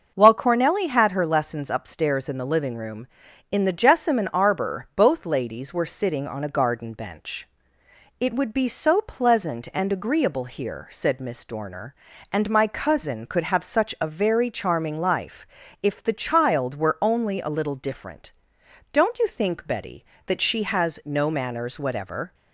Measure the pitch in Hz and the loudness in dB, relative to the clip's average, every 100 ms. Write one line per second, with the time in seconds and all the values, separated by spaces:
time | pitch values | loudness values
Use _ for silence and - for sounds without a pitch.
0 | _ - 208 214 247 240 262 392 349 247 | _ 8 8 8 2 4 4 2 0 2
1 | 214 185 165 156 151 156 143 123 - - | 2 2 2 2 0 -6 -4 -4 -4 0
2 | 151 139 131 131 131 160 139 117 110 107 | 0 0 -2 -6 0 0 -2 -6 -8 -10
3 | 123 _ - - _ 202 190 175 240 330 | -14 _ -20 -20 _ 0 0 4 4 6
4 | - 226 190 180 202 175 104 78 - - | 2 0 0 2 2 2 -2 -4 -6 4
5 | 226 330 170 143 120 117 139 175 160 - | 4 4 -2 -2 -2 -6 -6 -4 -2 -2
6 | 196 147 139 135 147 143 123 117 113 110 | -2 -2 -4 -6 -4 0 2 0 -6 -10
7 | 104 78 - - - _ _ _ _ - | -12 -12 -12 -12 -12 _ _ _ _ -20
8 | _ _ 254 247 262 269 254 - 311 381 | _ _ -2 0 -2 0 -2 0 2 2
9 | 440 - 240 226 170 117 - - 196 196 | 0 0 4 4 2 -6 -6 -4 -2 -2
10 | 214 320 233 135 123 - 117 73 - - | -2 0 0 -2 -8 -6 -8 -8 -10 -2
11 | 160 127 127 120 - 107 101 90 110 _ | -2 -2 -6 -8 -8 -8 -8 -10 -14 _
12 | - - - 202 202 214 214 - 294 311 | -20 -20 -4 -2 2 2 2 0 0 0
13 | 156 110 117 180 160 180 - 226 214 - | 0 -6 -2 -2 0 -2 0 0 -2 -4
14 | 156 156 214 226 247 - 190 165 160 156 | -6 0 2 2 0 -2 -2 -2 -2 -2
15 | 180 151 82 - - - - - 202 - | 0 0 -4 -16 -20 -20 -20 -4 -4 -2
16 | - 220 - 330 294 156 127 143 156 - | -4 -4 0 2 4 2 -2 0 0 2
17 | 220 233 220 196 - 151 151 139 139 - | 0 0 -2 -4 -4 -2 -2 -4 -6 -8
18 | 95 78 - _ _ _ _ - _ 285 | -12 -14 -18 _ _ _ _ -20 _ 2
19 | 381 494 453 - 196 170 - 113 - 131 | 2 2 -2 0 -2 -2 -4 -6 -6 -16
20 | _ _ - 180 - 226 202 196 170 - | _ _ -6 0 0 0 -2 0 0 -2
21 | 147 147 151 156 127 117 120 - 139 120 | -4 0 0 0 -4 -4 -6 -4 -4 -4
22 | 101 90 170 _ _ | -6 -8 -8 _ _